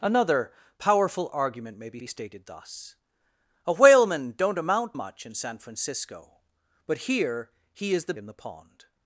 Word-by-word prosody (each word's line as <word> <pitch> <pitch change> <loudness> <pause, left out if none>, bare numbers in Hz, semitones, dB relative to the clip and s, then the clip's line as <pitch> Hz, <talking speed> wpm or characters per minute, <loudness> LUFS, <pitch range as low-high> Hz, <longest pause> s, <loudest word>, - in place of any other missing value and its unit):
Another 245 - +1 0.3
powerful 195 -3 +1
argument 120 -6 -5
may 115 +1 -14
be 120 +1 -16
be 125 - -14
stated 105 -5 -13
thus: - - -15 0.7
A 175 - +1
whaleman 225 - +7
don't 195 0 0
amount 195 +8 -1
much - - -12
in 115 - -17
San 115 +1 -5
Francisco, 110 0 -7 0.5
but 155 - -4
here 120 - -3 0.2
he 200 -1 -5
is 175 -3 -1
the 180 - -5
in 105 - -15
the 110 - -16
pond. - - -18
160 Hz, 160 wpm, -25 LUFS, -, 0.7 s, whaleman